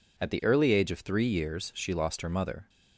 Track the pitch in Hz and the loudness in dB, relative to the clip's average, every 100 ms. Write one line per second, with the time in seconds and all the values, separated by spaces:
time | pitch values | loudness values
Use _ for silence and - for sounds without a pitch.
0 | _ _ 92 - 107 139 147 101 95 85 | _ _ -4 0 2 4 6 4 2 -4
1 | - 101 120 92 78 82 - - - 85 | -2 0 2 0 -2 -6 -10 -10 -4 -2
2 | 80 - 85 90 92 - - _ _ | -2 -4 -4 -2 -4 -6 -14 _ _